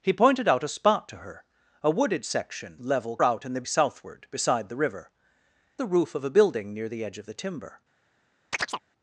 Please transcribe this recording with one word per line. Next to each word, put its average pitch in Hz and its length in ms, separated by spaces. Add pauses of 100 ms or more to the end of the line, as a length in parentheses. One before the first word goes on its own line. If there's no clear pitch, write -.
He 190 120
pointed 247 340
out 135 160
a 147 60
spot - 400
to 104 80
her, 98 260 (400)
a 151 80
wooded 190 340
section - 540
level 120 420
out 120 220
in 127 100
the 127 120
southward, - 640
beside 120 400
the 120 60
river, 110 340 (640)
the 262 120
roof 175 280
of 139 80
a 135 60
building 131 440
near 110 160
the 113 140
edge 101 140
of 104 80
the - 80
timber. - 460 (1200)